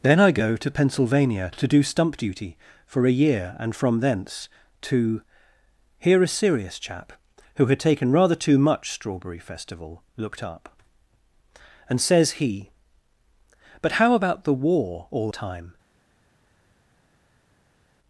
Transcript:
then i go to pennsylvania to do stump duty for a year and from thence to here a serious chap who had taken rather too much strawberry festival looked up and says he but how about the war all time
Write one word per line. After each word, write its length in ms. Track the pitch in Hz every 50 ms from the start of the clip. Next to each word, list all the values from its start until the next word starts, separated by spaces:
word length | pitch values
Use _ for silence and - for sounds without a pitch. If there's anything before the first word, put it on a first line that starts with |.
then 180 | - 131 151 175
i 120 | 202 190
go 260 | 147 139 113 110 113
to 140 | 110 - 139
pennsylvania 800 | - - 147 131 - - 131 110 131 143 143 127 110 98 92 90 -
to 100 | - -
do 160 | 120 143 143 139
stump 340 | - - - 165 165 139
duty 400 | - 123 104 92 - 107 90 80 _ _ - - _ _
for 180 | _ - 135 123
a 60 | 131
year 440 | 127 127 151 151 131 101 90 90 92 -
and 160 | 110 113 110
from 240 | - 139 123 117 113
thence 500 | 120 139 120 92 101 - - - - - _ _ _ _ _ _
to 400 | - - 139 123 117 113 110 110 _ _ _ _ _ _ _ _ _ _ _ _ _ _ _ _
here 240 | - 170 185 185 185
a 40 |
serious 520 | 165 - - 220 202 160 117 98 90 - -
chap 340 | - - 95 87 - - - _ _ _ _ _ _ _ _
who 100 | - 135
had 120 | 117 135 -
taken 320 | - 160 151 143 143 123
rather 240 | 135 170 190 180 170
too 220 | - - 156 143
much 340 | 135 139 151 135 - - -
strawberry 480 | - - - 110 95 90 - 92 87 85
festival 600 | - - 85 82 - - 92 82 82 78 82 82 _ _ _
looked 240 | - 110 104 - -
up 280 | 117 92 82 82 _ - _ _ _ _ _ _ _ _ _ _ _ _ _ _ _ _ _ - - - - _ _
and 140 | - 123 123
says 300 | - - 180 170 160 151
he 400 | - - 151 120 101 98 101 _ _ _ _ _ _ _ _ _ _ _ _ _ _ _ _ _ _ _ _ - - -
but 120 | - 143 -
how 220 | - 220 240 247
about 280 | 226 196 185 170 - _
the 100 | 156 143
war 540 | 127 135 160 185 165 113 92 87 85 90 _
all 180 | - 123 110 110
time 400 | - - 110 95 92 87 85 87 - _ _ _ _ _ _ _ _ _ _ _ _ _ _ _ _ _ _ _ _ _ _ _ _ _ _ _ _ _ _ _ _ _ _ _ _ _ _ _ _ _ _ _ _ _ _